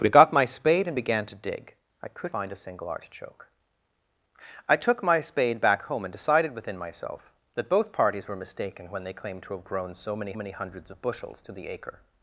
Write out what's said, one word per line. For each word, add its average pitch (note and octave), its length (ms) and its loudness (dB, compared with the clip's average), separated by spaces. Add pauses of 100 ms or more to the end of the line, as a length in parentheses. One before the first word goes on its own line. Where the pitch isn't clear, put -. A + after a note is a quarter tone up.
I G#2+ 60 4
got D3 240 12
my C#3 120 6
spade E3+ 420 2
and D3+ 100 -4
began A2+ 300 0
to G#2 100 -14
dig. - 380 -10 (280)
I - 60 -10
could - 260 -8
find G2 220 -6
a F#2+ 60 -10
single F2+ 320 -12
artichoke. - 580 -12 (1200)
I D3 80 8
took A#3 260 0
my E3+ 200 4
spade A#2+ 400 0
back G2+ 220 4
home B2 200 -6
and F#2+ 80 -8
decided D3+ 420 2
within G#2+ 240 -10
myself - 540 -12 (240)
that A#2+ 140 -4
both G#3 220 0
parties G2+ 360 0
were G#2 80 -6
mistaken F#2 560 -10
when F#2+ 120 -6
they F#2+ 100 -8
claimed F#2+ 300 -10
to - 100 -10
have F2+ 100 -10
grown F#2 300 -6
so G#2 220 -6
many G2+ 180 -6
many G#2 180 -8
hundreds F#2 400 -10
of F#2 100 -18
bushels - 420 -6
to - 100 -16
the F#2 140 -12
acre. - 340 -12 (220)